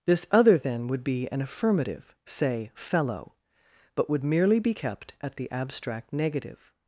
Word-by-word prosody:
This 175 -1 +3
other 220 -2 +9
then 120 -4 -4
would 130 0 -3
be 130 -1 -2
an 135 - -3
affirmative, 160 - -1
say, 115 -6 -2
fellow, - - -2 0.6
but - - 0
would 150 -2 0
merely 180 +9 +4
be 230 0 +1
kept 220 - -7
at 140 -2 -7
the 130 - -8
abstract 125 -3 -6
negative. 150 -1 -4
140 Hz, 155 wpm, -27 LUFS, 125-175 Hz, 0.6 s, other